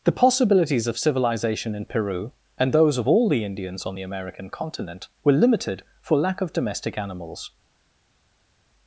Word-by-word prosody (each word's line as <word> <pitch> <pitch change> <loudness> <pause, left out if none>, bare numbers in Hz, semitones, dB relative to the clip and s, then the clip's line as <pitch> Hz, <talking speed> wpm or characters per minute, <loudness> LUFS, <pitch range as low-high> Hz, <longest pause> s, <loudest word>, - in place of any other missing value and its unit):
The - - +4
possibilities 200 - +4
of 115 -1 -2
civilization 115 -5 0
in 105 0 -7
Peru, 100 0 -3 0.3
and 130 0 +1
those 155 -3 +5
of 120 - -2
all 225 0 +5
the 120 - +1
Indians 95 -2 -7
on 95 - -6
the 95 - -8
American 95 0 -9
continent, 95 - -9 0.2
were 145 -2 +6
limited 230 - +2 0.2
for 155 - +1
lack 185 +6 -1
of 185 -4 -4
domestic - - -3
animals. 90 -5 -8
115 Hz, 155 wpm, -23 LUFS, 95-155 Hz, 0.3 s, were